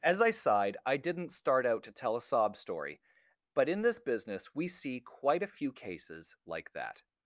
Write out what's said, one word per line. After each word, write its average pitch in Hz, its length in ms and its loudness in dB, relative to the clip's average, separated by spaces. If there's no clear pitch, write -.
As 180 160 4
I 226 120 6
sighed 101 540 2
I 135 120 2
didn't 170 320 -4
start 131 360 2
out 113 180 2
to 107 80 -18
tell 113 240 -2
a 117 60 -4
sob 107 360 2
story, 76 440 -8
but 139 160 4
in 196 140 -2
this 233 160 2
business 107 560 -4
we 160 120 -2
see 127 320 -6
quite 143 440 0
a 98 40 -6
few 139 240 -6
cases 82 760 -12
like 82 260 -8
that. 58 320 -10